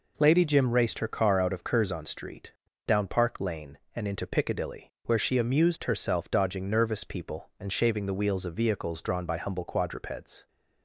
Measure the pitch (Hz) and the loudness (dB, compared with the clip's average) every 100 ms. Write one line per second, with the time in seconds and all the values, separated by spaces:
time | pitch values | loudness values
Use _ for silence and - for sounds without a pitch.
0 | _ _ 151 165 160 143 127 120 120 - | _ _ 6 6 6 4 4 4 2 0
1 | 110 - 110 95 92 92 - 120 98 85 | -4 2 4 4 2 -2 0 2 2 -2
2 | 76 - 85 - - _ _ _ - 107 | -6 -10 -10 -12 -18 _ _ _ 0 0
3 | 101 - 117 - 95 82 73 73 _ - | 2 2 0 0 -4 -4 -10 -18 _ -6
4 | 104 98 - - - 95 76 60 - _ | -4 -4 -2 0 0 -4 -4 -8 -18 _
5 | - 117 - 127 117 139 165 165 - 107 | -2 0 2 0 2 2 2 0 -2 -2
6 | - 87 - 107 95 92 95 110 113 110 | 0 -2 0 0 2 -2 -2 0 0 -2
7 | - 90 - 80 - _ 98 - 120 107 | -6 -8 -6 -10 -10 _ -6 0 0 0
8 | 98 98 104 95 87 85 113 101 87 82 | -2 0 0 0 -2 0 0 0 -4 -4
9 | - 90 85 82 - 90 87 101 90 - | -2 -2 -2 -4 -4 -4 -2 -2 -2 -4
10 | - 62 - - _ _ _ _ | -8 -10 -10 -20 _ _ _ _